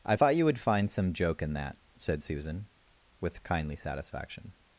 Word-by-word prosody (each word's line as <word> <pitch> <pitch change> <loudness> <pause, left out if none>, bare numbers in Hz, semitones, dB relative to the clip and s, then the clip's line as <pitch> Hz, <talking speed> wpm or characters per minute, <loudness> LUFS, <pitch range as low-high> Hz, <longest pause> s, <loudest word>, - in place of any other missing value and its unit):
"I 105 - +5
thought 140 +6 +6
you 165 - +5
would 150 -5 +4
find 105 -3 +3
some 95 -3 +2
joke 80 0 0
in 75 -1 -2
that," 70 -2 -6 0.2
said 75 - -1
Susan, 80 +7 -3 0.5
with - - -5
kindly 80 -5 -2
satisfaction. - - -6
90 Hz, 175 wpm, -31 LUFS, 75-105 Hz, 0.5 s, thought